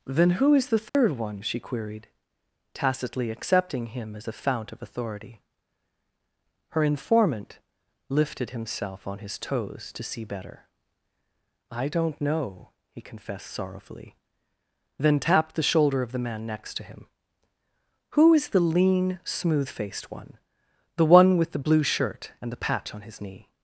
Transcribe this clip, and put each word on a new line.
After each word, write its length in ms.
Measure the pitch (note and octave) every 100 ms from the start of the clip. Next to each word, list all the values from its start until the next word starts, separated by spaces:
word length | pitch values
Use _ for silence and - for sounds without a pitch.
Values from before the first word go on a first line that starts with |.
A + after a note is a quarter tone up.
"Then 260 | - C3+ F3
who 220 | F#3 C#4
is 160 | C#4+ B3
the 100 | A3
third 320 | - C#4+ A#3
one?" 300 | B2 G#2+ G#2
she 180 | G#2+ B2
queried, 480 | - A#2 G#2+ G#2+ - _ _ _ _ _ _
tacitly 560 | - C3+ B2+ B2 B2+ A#2
accepting 580 | A2 - F#3 F3+ B2+ A#2
him 280 | A#2+ A2
as 120 | G#2 A2
a 60 |
fount 380 | - - B2 A2
of 100 | A2+
authority. 600 | G#2+ - A#2 G#2 A2 A2+ _ _ _ _ _ _ _ _ _ _ _ _ _
Her 140 | D#3+
informant 760 | D3+ D3 - A3+ G3+ A2 - - _ _ _ _ _
lifted 400 | C#3 D3+ - A#2
himself 580 | A2+ A2 - G2+ F#2+ -
on 120 | G2
his 180 | G2+ -
toes 540 | - C3 G#2 - -
to 100 | -
see 200 | - -
better. 440 | G#2+ G2 F#2 - _ _ _ _ _ _ _ _ _ _ _
"I 180 | A#2 C#3+
don't 320 | E3 E3 D#3
know," 520 | C#3+ D#3+ A#2 F#2+ B2+ _ _
he 100 | -
confessed 460 | - B2+ - G2 -
sorrowfully, 680 | - F#2+ F#2+ _ E2 - _ _ _ _ _ _ _ _ -
then 220 | D3+ D3
tapped 360 | - D#3 -
the 80 | -
shoulder 380 | C#3+ D#3+ D3+ C3+
of 100 | A#2+
the 80 | B2
man 260 | A#2+ A2
next 300 | A2+ A2 -
to 80 | -
him. 240 | F#2 - - _ _ _ _ _ _ _ _ _ _
"Who 220 | - E4
is 160 | D#4 -
the 100 | F#3+
lean, 600 | E3+ E3+ F#3+ F#3 F#3 F#3
smooth 460 | - - E3+ D3+ C3+
faced 420 | - G#2 - -
one? 260 | - - - _ _ _ _ _ -
The 80 |
one 320 | D#3 F3 F#3 F3+
with 140 | D#3+
the 80 | D3+
blue 260 | C#3+ D#3
shirt 480 | C#3+ - A#2 - - _
and 100 | A#2+
the 100 | A#2
patch 320 | - A#2 -
on 80 | G#2+
his 180 | G#2 -
knee?" 300 | G2+ G2 - _